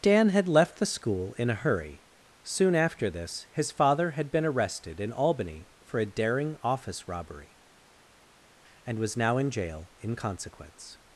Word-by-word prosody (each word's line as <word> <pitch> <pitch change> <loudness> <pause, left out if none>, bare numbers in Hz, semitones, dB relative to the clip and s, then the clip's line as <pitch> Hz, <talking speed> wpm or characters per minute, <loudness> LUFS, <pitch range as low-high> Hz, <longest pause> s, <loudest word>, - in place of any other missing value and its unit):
Dan 210 +1 +7
had 200 -1 +3
left 160 0 +5
the 210 - +3
school 100 - -3
in 120 0 0
a - - 0
hurry, 75 -9 -2 0.4
soon 190 -1 +3
after 160 - +2
this 85 +1 -8
his 150 -1 -1
father 150 +4 +4
had 150 -2 -4
been 160 -1 +2
arrested 125 - -2
in 105 +2 -4
Albany 105 - -1 0.2
for 120 - -3
a 110 - 0
daring 125 +9 -1
office 130 -9 -3
robbery, 85 -3 -11 1.3
and 115 -3 -5
was 110 0 -2
now 115 +1 +2
in 140 +1 +1
jail 85 - -6
in 115 +3 -5
consequence. 105 -6 -9
120 Hz, 160 wpm, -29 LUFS, 100-155 Hz, 1.3 s, Dan